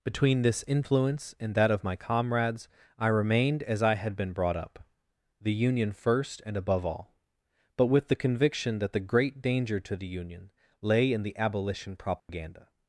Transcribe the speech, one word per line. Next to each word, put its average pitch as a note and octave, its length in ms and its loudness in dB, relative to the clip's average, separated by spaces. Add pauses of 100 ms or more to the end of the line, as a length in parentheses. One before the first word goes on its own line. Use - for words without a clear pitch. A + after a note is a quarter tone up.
Between C3+ 380 0
this A#2+ 260 0
influence C#3 720 0
and A2 140 -6
that G#2+ 160 4
of G#2+ 160 0
my F#2 120 -2
comrades A#2 720 -2 (280)
I A2 100 0
remained A2+ 560 2
as A2 180 -2
I A2 140 4
had G2+ 200 -4
been F#2+ 160 -4
brought F2 240 0
up - 300 -10 (560)
the G#2+ 120 0
Union A#2 400 2
first - 520 0
and G#2 120 -6
above F#2 260 0
all, E2+ 300 -6 (640)
but B2+ 80 6
with C#3 220 2
the C3+ 80 2
conviction B2 600 0
that G2+ 140 -2
the G#2 80 -2
great C3 420 0
danger B2 380 0
to G2 160 -6
the F#2+ 100 -8
Union F2+ 460 -10 (300)
lay A#2 320 4
in G#2+ 80 -2
the G2+ 160 -6
abolition G2+ 580 -2
propaganda. F2 760 -8 (180)